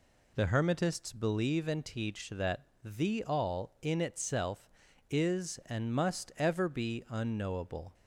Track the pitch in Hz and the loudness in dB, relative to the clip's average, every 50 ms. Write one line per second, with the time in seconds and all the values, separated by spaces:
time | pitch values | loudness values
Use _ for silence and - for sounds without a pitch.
0 | _ _ _ _ _ _ - - 104 85 110 135 160 170 175 - 175 170 160 - | _ _ _ _ _ _ 0 0 2 4 4 4 4 4 2 2 2 0 0 -2
1 | - - - 110 110 110 107 107 113 131 151 165 156 156 156 156 147 - - 123 | -10 -12 -6 0 0 2 2 4 2 2 2 0 0 0 -2 -2 -4 -6 -4 -2
2 | 110 107 104 - - - 104 95 95 92 90 - - _ _ _ - 110 104 107 | -2 -2 -4 -6 -10 -8 -2 0 2 2 2 0 -6 _ _ _ -14 -12 -2 -2
3 | 156 202 220 226 - - 147 147 120 92 87 90 101 - _ _ - 151 160 165 | 0 0 0 -2 -2 0 0 0 2 0 0 -2 -4 -6 _ _ -2 0 0 0
4 | 170 - - - - - 139 117 90 90 101 - - - - - - - - - | 0 -2 -2 -6 -4 0 0 0 0 0 -2 -4 -10 -20 -20 -20 -20 -20 -20 -20
5 | _ _ 139 147 160 175 180 185 180 170 - - - - 123 110 113 117 117 135 | _ _ 2 2 2 2 2 0 -2 -6 -10 -10 -8 -4 -2 -2 0 0 2 2
6 | 165 185 175 - - - - - 143 165 165 180 185 170 139 131 117 113 113 117 | 2 2 0 -2 -10 -12 -2 2 2 2 4 2 0 0 0 -2 -2 -2 -2 -4
7 | - - 117 110 113 117 113 107 101 95 92 90 87 - 85 80 80 90 - _ | -6 -4 -4 -2 0 0 0 0 0 0 0 -2 -4 -4 -6 -8 -8 -10 -16 _
8 | - | -20